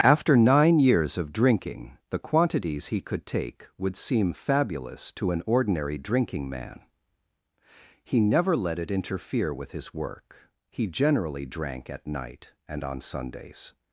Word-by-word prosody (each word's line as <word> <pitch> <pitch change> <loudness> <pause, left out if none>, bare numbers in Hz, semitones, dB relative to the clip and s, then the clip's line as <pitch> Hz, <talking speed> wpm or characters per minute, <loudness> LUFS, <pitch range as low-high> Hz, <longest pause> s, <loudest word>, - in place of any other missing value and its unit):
After 145 +2 +7
nine 145 +7 +7
years 125 - +4
of 75 -4 -4
drinking, 115 - +1
the - - -2
quantities 100 - 0
he - - -2
could - - -6
take - - -5
would 95 0 -3
seem 100 -5 0
fabulous 100 - -2
to 90 - -2
an 85 -1 -2
ordinary 95 - 0
drinking 95 - -2
man. 65 -2 -10 1.2
He 120 - +2
never 165 - +4
let 85 - -2
it 85 - -5
interfere 95 -1 -2
with - - -10
his - - -9
work, - - -10 0.2
he 115 - -2
generally 85 - 0
drank 65 -2 -7
at - - -12
night 65 -5 -9 0.2
and 75 -1 -6
on 70 -1 -6
Sundays. 65 -1 -9
90 Hz, 145 wpm, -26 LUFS, -, 1.2 s, After